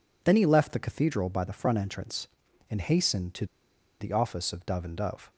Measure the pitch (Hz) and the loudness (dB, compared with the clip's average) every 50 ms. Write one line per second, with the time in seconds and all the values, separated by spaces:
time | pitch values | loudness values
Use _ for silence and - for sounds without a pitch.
0 | _ _ _ _ _ 175 185 226 208 151 151 151 147 - - - - - - - | _ _ _ _ _ 4 6 6 6 6 6 6 4 2 -6 -6 -6 -6 -2 0
1 | 156 160 - 107 90 92 92 98 92 - - - - 127 117 107 98 95 - - | -2 0 0 0 -2 0 0 -2 -2 -2 -6 -2 0 0 2 2 -2 -4 -6 -8
2 | - - - - - - _ _ _ _ _ _ _ _ 113 101 - - 156 180 | -10 -8 -8 -10 -10 -12 _ _ _ _ _ _ _ _ -6 -4 0 0 0 2
3 | - - - 98 90 87 - - 107 - _ _ _ _ _ _ _ _ _ _ | 2 0 0 -2 -4 -6 -6 -6 -8 -8 _ _ _ _ _ _ _ _ _ _
4 | - - 95 110 120 - - 87 - - - 85 - - 95 90 85 85 85 85 | -6 -2 0 0 0 0 -2 -4 -4 -4 -6 -6 -4 -4 -4 -4 -4 -6 -6 -4
5 | 104 92 - - - - _ | -4 -4 -4 -8 -16 -20 _